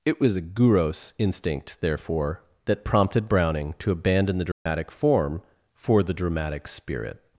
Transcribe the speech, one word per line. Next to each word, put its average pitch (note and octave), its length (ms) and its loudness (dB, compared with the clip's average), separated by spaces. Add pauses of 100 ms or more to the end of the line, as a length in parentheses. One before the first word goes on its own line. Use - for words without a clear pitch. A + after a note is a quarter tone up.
It D#3 160 -2
was A#2 160 2
a F#2 60 -2
guros F#2 760 2
instinct, F2 600 -2
therefore, D#2+ 640 -2 (240)
that - 180 -2
prompted G#2+ 460 2
Browning D#2 480 0
to - 140 -2
abandon F#2+ 480 0
the F2+ 60 -2
dramatic E2 460 -6
form E2+ 520 0 (320)
for G#2+ 280 2
the F2 120 -2
dramatic D#2+ 540 -4
spirit. - 520 -8 (180)